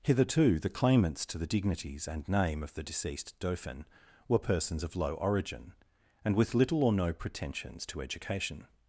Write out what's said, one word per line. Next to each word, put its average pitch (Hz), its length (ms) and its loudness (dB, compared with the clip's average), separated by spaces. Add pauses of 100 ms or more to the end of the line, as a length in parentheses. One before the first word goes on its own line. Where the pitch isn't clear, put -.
Hitherto 127 560 4
the 92 100 -2
claimants 110 580 4
to - 100 -10
the 82 80 -2
dignities 85 640 -2
and 78 180 -6
name 85 380 0
of 71 100 -10
the 78 80 -8
deceased - 560 -8
Dauphin 80 480 -4 (440)
were 117 80 4
persons 82 440 0
of 85 140 -6
low 78 200 0
origin, 92 580 -2 (500)
and 104 120 2
with 113 180 2
little 131 300 4
or 113 100 4
no 87 180 2
pretensions 80 760 -8
to - 120 -8
education. 82 640 -8 (240)